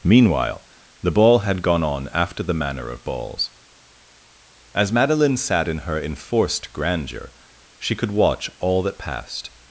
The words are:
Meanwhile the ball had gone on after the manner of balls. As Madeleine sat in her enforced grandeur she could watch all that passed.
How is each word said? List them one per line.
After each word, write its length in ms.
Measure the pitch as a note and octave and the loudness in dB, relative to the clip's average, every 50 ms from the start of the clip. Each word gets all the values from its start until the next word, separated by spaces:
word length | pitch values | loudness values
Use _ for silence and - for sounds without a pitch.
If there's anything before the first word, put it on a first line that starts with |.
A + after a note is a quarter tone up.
| - | 6
Meanwhile 600 | E2+ G#2+ B2+ B2 G2 D2+ C2 A#1+ A1+ G#1 - - - - - - - _ _ - | 8 8 8 8 6 4 2 -2 -2 -4 -8 -14 -20 -20 -20 -20 -20 _ _ -4
the 80 | F2 | 0
ball 280 | D#2+ G#2 G#2+ A#2 A#2+ A#2 | 4 6 6 6 6 4
had 220 | G2 G2+ F#2+ F#2 | 2 0 -2 0
gone 220 | F2 F2 F2 E2+ D#2+ | 0 0 2 2 0
on 260 | D2+ C#2+ C#2 C2+ - - | -2 -2 -4 -6 -6 -2
after 300 | E2+ F2 - - - F#2+ | -2 -2 -2 -4 -8 -4
the 100 | E2+ E2+ | -2 -2
manner 360 | D#2+ D2 C#2+ C2+ C2 A#1+ A#1 | -2 -2 -4 -6 -8 -8 -10
of 140 | A#1+ A1+ - | -10 -8 -8
balls. 480 | D2+ C2 B1 A1+ G#1 - - - - _ - _ _ _ _ _ _ _ _ _ _ _ _ _ _ _ _ _ _ _ _ - - - | -8 -6 -6 -8 -8 -6 -6 -8 -8 _ -20 _ _ _ _ _ _ _ _ _ _ _ _ _ _ _ _ _ _ _ _ -20 -6 -2
As 180 | G2+ G#2 G2 | -2 0 2
Madeleine 460 | A2 A#2+ C3 C#3 D#3 D3+ D3+ C#3 C3 | 2 2 2 2 2 2 2 2 2
sat 300 | B2 - - F#2+ E2+ D#2+ | -2 -2 0 0 0 0
in 120 | D#2 D#2+ D#2 | -2 -4 -4
her 220 | D2+ E2 D#2 D#2 | -4 -4 -4 -4
enforced 720 | D2 D#2 D2+ C#2+ - - A#2+ A#2 G2+ E2 - - - - - | -4 -6 -8 -10 -8 0 2 2 2 2 -2 -8 -8 -10 -8
grandeur 580 | D2 D2 E2+ F2+ E2+ C#2+ B1 A#1+ A1+ - - - - - - - - - - - | -4 -2 -2 -2 -2 -4 -8 -10 -12 -14 -16 -20 -20 -20 -20 -20 -20 -20 -20 -18
she 180 | - - - A#2 | -12 -6 -6 -4
could 160 | - - G#2 | -4 -4 -2
watch 380 | G2+ G#2 G2+ D#2+ C2 - - - - _ | 2 2 2 2 2 -2 -8 -14 -8 _
all 220 | - F#2 F#2 F#2 F2+ | -2 0 0 0 0
that 140 | G2 - | -2 -6
passed. 540 | - - - C2+ A#1 - - - - - - - - - _ | -6 -10 -8 -8 -8 -10 -12 -14 -14 -14 -16 -20 -20 -20 _